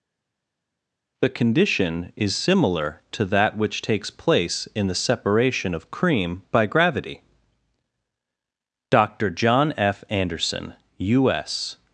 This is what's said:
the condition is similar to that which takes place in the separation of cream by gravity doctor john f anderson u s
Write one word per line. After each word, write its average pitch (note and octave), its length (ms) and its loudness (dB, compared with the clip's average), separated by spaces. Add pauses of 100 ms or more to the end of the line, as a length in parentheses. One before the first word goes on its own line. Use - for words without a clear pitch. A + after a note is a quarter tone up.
(1200)
the C3+ 80 2
condition G#2 840 0
is G2+ 220 -2
similar F2+ 640 0 (120)
to - 140 -2
that G2+ 300 2
which G#2+ 260 -4
takes - 280 -4
place - 680 -2
in G2+ 120 0
the F2+ 80 -2
separation A2+ 800 0
of E2 180 -10
cream F#2+ 600 -2
by A2+ 140 4
gravity D#3 560 -2 (1700)
doctor G#2+ 380 2
john A#2+ 480 2
f G2+ 320 0
anderson F2 640 -4 (240)
u A2+ 340 2
s - 460 -6 (160)